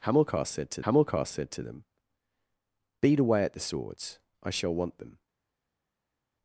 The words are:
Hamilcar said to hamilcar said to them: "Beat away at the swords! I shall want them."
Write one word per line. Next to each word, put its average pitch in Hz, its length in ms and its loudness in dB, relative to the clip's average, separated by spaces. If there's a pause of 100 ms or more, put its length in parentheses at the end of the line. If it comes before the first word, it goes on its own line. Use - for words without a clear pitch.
Hamilcar 113 460 2
said - 240 -6
to - 100 -8
hamilcar 107 460 2
said - 240 -8
to - 100 -8
them: 60 240 -12 (1160)
"Beat 143 160 6
away 110 260 4
at - 80 -2
the - 60 -14
swords! - 600 -8 (220)
I - 80 -6
shall 87 240 -2
want 85 240 -2
them." - 240 -18 (1200)